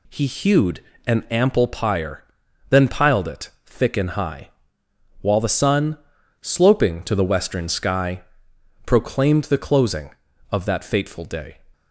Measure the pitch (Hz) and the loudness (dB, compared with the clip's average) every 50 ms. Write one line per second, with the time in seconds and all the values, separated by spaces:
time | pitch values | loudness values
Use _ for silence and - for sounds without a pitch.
0 | _ - - - 147 131 - - - 196 208 165 104 87 - - _ _ _ _ | _ -16 -4 -4 -4 -4 -4 -2 0 2 4 4 2 2 -4 -8 _ _ _ _
1 | _ - 117 113 - - 117 113 123 131 - 123 123 123 - - 117 110 98 87 | _ 0 0 0 0 -2 -2 0 0 2 2 2 0 0 -2 -4 -2 -2 0 -2
2 | 80 76 69 - _ _ _ _ _ _ _ _ _ - 135 139 139 123 - - | -4 -6 -10 -14 _ _ _ _ _ _ _ _ _ 4 4 4 4 4 2 2
3 | 143 147 131 101 85 80 - - - - _ _ _ _ - - 127 120 - 110 | 2 2 2 2 0 -4 -10 -12 -16 -20 _ _ _ _ -4 -2 -2 0 0 -2
4 | 92 87 - 104 92 80 76 69 - _ _ _ _ _ _ _ _ _ _ _ | -4 -4 -4 -6 -6 -6 -8 -12 -18 _ _ _ _ _ _ _ _ _ _ _
5 | _ _ _ - - 101 104 110 113 110 - - 143 139 143 147 147 156 151 - | _ _ _ -6 -2 0 2 2 0 -2 -2 0 2 2 2 0 -2 -4 -6 -8
6 | _ _ _ _ _ _ _ _ - - - - 175 196 214 - 120 92 82 82 | _ _ _ _ _ _ _ _ -12 -10 0 4 6 6 6 6 2 0 0 -6
7 | - - 107 95 95 92 98 90 - - - 90 85 82 - - - 98 92 92 | -4 -4 0 0 2 2 0 -2 -2 -4 -6 -6 -4 -4 -6 -4 -2 -2 -2 -2
8 | 90 90 90 90 - _ _ - _ _ _ _ _ _ _ _ - - 123 113 | -4 -4 -6 -8 -12 _ _ -20 _ _ _ _ _ _ _ _ -2 2 2 2
9 | 113 - - - 135 147 151 151 143 - 143 135 - - 147 139 127 107 - 78 | 2 0 -2 0 2 2 2 2 2 0 -2 -4 0 2 2 2 2 2 -2 -8
10 | 71 67 - _ _ _ _ _ - - - 98 87 104 95 82 - - - 101 | -10 -12 -20 _ _ _ _ _ -10 -6 -6 -4 -2 -2 -4 -4 -4 -2 -4 -4
11 | 95 - - - 82 - - 80 71 - - _ _ - _ _ _ _ | -4 -4 -12 -14 -10 -10 -10 -10 -10 -12 -18 _ _ -20 _ _ _ _